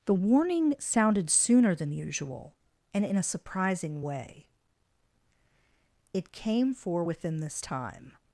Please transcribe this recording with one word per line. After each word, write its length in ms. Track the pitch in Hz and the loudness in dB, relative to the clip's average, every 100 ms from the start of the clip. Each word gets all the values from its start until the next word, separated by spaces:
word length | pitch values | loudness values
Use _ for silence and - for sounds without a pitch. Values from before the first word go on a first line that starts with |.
The 80 | - | 0
warning 600 | 196 196 262 349 339 311 285 | 0 4 4 4 2 2 0
sounded 500 | - 233 220 208 160 | 0 2 4 2 2
sooner 460 | - - 240 226 | 2 6 6 6
than 160 | 165 147 | 2 -4
usual, 600 | 151 151 147 143 127 - _ _ _ _ | -6 -6 -8 -8 -10 -16 _ _ _ _
and 120 | 202 | -2
in 100 | 202 | 0
a 80 | 196 | 0
surprising 800 | 175 165 - 190 185 180 160 147 | -2 -6 -8 -2 -2 -2 -4 -6
way. 440 | 143 139 - - _ _ _ _ _ _ _ _ _ _ _ _ _ _ _ _ _ | -8 -8 -12 -20 _ _ _ _ _ _ _ _ _ _ _ _ _ _ _ _ _
It 180 | 190 - | -8 -8
came 420 | - 226 226 262 | -8 -2 2 0
for 300 | 254 185 175 | -2 -2 -2
within 400 | 170 165 170 160 | -2 -2 -4 -4
this 200 | 151 - | -6 -10
time. 520 | - 135 117 - 127 _ _ | -8 -8 -8 -12 -20 _ _